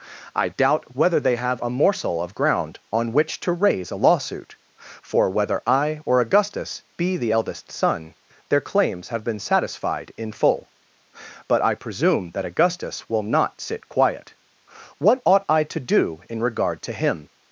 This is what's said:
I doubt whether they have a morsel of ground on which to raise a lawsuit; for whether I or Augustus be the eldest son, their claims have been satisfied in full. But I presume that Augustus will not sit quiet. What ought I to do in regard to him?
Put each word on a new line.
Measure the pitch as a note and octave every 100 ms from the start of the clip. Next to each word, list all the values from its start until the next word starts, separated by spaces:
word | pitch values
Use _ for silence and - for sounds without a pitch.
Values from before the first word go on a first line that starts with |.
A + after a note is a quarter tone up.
| - - -
I | - F#2+
doubt | F2+ C3 D3+ -
whether | B2+ F3 E3+
they | B2+
have | A#2+ B2 B2+
a | A#2+
morsel | B2 E3+ G3 G2+ E2+
of | F2+
ground | - D3 G#2 D#2+ F2+ _
on | A2+ A#2
which | B2 D#3 -
to | -
raise | E3+ G3 G2+ F2
a | G2
lawsuit; | C3 E3 - E2+ - - _ _
for | - - - A#2+ G2+
whether | G2+ G2+ G2+ -
I | C3+ D3+ D3+
or | - B2+
Augustus | A#2 G3+ G3 - D#2+ - _
be | - F3+ F3+
the | A#2
eldest | A2+ F#2+ F2 -
son, | - F3+ F#2 D#2+ - _ _ _
their | C#3+
claims | - G3+ D3+ F2+ -
have | A#2
been | A2 G#2+
satisfied | - F#3+ A2 - F#2 D#2 D2
in | - A2
full. | - D3 E2 - _ _ _ _ - - - -
But | A#2
I | A2
presume | G#2+ A#2 G2+ E3+ C3+ F2
that | G2
Augustus | F2+ F2+ F3 F3 E2 - -
will | A2+
not | G#2 D3 - -
sit | - F2+ _
quiet. | - B2+ D#2 - _ _ _ _ - - _
What | E3 B3+ -
ought | F#3+ -
I | D#3
to | D3+ D#3
do | B2 G3+ G2+ D#2 -
in | A2+
regard | A#2+ A2 F#2 E2
to | -
him? | G#2 D3 F2 D2 _ _